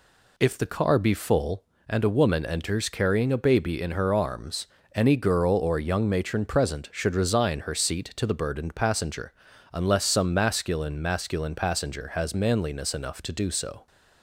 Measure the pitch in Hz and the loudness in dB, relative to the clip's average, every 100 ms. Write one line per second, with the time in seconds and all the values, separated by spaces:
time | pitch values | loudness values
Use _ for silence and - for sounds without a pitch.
0 | _ _ _ _ 127 - 110 - - 139 | _ _ _ _ 0 2 -6 0 4 4
1 | 107 101 - 95 73 95 _ _ - 110 | 4 0 2 2 2 -6 _ _ -4 0
2 | 107 110 135 82 78 82 - 107 - - | 2 4 4 4 0 -4 -2 -4 -4 0
3 | 95 104 127 131 139 127 87 82 87 82 | 2 2 2 0 4 4 2 -4 -4 0
4 | 95 104 78 60 57 - - _ _ - | 2 2 0 -4 -8 -10 -12 _ _ 2
5 | 117 139 117 87 87 101 - 156 78 95 | 4 4 4 4 4 2 2 0 0 0
6 | 110 92 92 110 104 139 120 73 - - | 2 0 0 -4 0 0 0 -2 -10 -4
7 | 104 90 90 113 120 73 - 76 - 85 | 0 2 2 2 2 -2 -6 -4 -2 -2
8 | - - 113 85 76 71 80 - 113 107 | -6 -6 -4 -2 -2 -4 -6 -2 0 0
9 | 80 - - _ - - - 82 92 98 | -4 -8 -14 _ -20 -20 -10 -2 2 2
10 | - 107 92 90 113 - - 82 76 73 | 2 2 2 2 2 0 -2 -2 -2 -4
11 | 82 90 - 82 78 78 92 85 73 69 | -2 -4 -4 -4 -4 -2 -2 -2 -4 -8
12 | - 82 82 98 107 117 78 69 69 - | -6 -4 -4 0 0 0 -2 -4 -6 -6
13 | 65 - - - 98 - - - _ _ | -8 -8 -10 -4 -4 -4 -8 -12 _ _
14 | _ _ | _ _